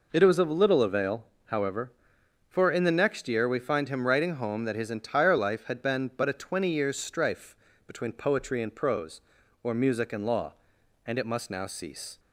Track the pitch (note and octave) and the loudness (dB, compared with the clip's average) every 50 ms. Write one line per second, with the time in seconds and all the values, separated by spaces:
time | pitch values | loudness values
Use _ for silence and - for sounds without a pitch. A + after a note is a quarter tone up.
0 | _ _ - E3 F#3+ F#3+ F3 E3 F3+ D#3 D#3 E3+ G#3 G3+ F#3+ C#3+ A#2 G2 F#2 G2+ | _ _ 4 6 6 6 6 4 2 2 4 2 4 4 6 4 4 4 2 0
1 | G2 F#2+ G#2 A#2 A2 _ _ _ _ - A2+ G#2+ G2+ G2 F#2+ A2 B2 B2+ _ _ | 0 0 -2 -4 -8 _ _ _ _ -4 -2 -2 -2 -2 -2 -4 -8 -8 _ _
2 | _ _ _ _ _ _ _ _ _ _ - F#3 F#3 F3 D3+ F3+ F3+ F3 E3 E3+ | _ _ _ _ _ _ _ _ _ _ 0 2 2 4 4 2 2 2 4 2
3 | F#3+ G#3+ - - - - A#2 A2 A#2+ B2 B2+ B2 B2 - D3 D3 C#3+ A#2+ C3+ B2+ | 2 0 0 -6 -6 -2 0 0 2 2 0 -2 -2 -2 -2 -2 0 -2 -4 -2
4 | B2 B2+ C3 C#3+ D#3+ F3+ E3 C3 A#2+ G#2 G#2 G#2+ A2+ A2+ G#2+ A2 A2+ G#2+ A#2 A2 | 2 2 2 2 2 -2 -4 -4 -4 -4 -4 -4 -4 -4 -4 -4 -4 -4 -6 -8
5 | - - - C#3 D#3 F#3 F3+ C3 G2+ G2+ A2 A2 - - B2+ A#2 - C3+ C3 C3 | -8 -2 0 2 4 4 4 4 2 0 -2 -4 -6 -8 -8 -4 -2 -2 0 0
6 | C3 B2 - - C#3 C#3 C3+ - - - F3+ F#3+ G3 F3+ D#3+ D3+ C#3 C#3 C3+ - | -2 -6 -2 -2 -2 -2 -2 -6 -6 -4 -2 -2 0 0 0 0 0 -2 -2 -6
7 | - - - E3+ D#3 A#2+ F#2+ - - - - _ _ _ _ _ _ - - - | -8 -8 -4 -2 0 0 -2 -4 -10 -20 -20 _ _ _ _ _ _ -20 -10 -6
8 | B2 A#2 - - - C#3+ C#3+ C3 - - C3 A#2+ A2+ G#2+ - - - C#3 A2+ F#2 | -6 -6 -6 -2 0 0 0 0 0 -2 -4 -4 -4 -6 -6 -2 -2 0 0 -2
9 | E2 D#2+ - - _ _ _ _ _ _ _ _ - B2 A2+ A#2 C3 C3+ B2 A2+ | -4 -8 -14 -20 _ _ _ _ _ _ _ _ -6 -4 0 2 2 2 2 0
10 | A#2 - - G#2 G2+ A#2 A#2+ G#2 D#2+ D2 - _ _ _ _ _ _ _ _ _ | -2 -4 -4 -6 -2 -2 -2 -2 -2 -6 -12 _ _ _ _ _ _ _ _ _
11 | _ A#2+ A2+ C3 A2+ A2+ A#2 A#2+ - - G2 F#2 F#2+ F2+ - - F2+ D#2 C#2 - | _ -6 -4 -4 -4 -4 -4 -6 -6 -6 -8 -8 -8 -8 -10 -12 -12 -12 -12 -14
12 | - - - _ _ _ | -14 -16 -16 _ _ _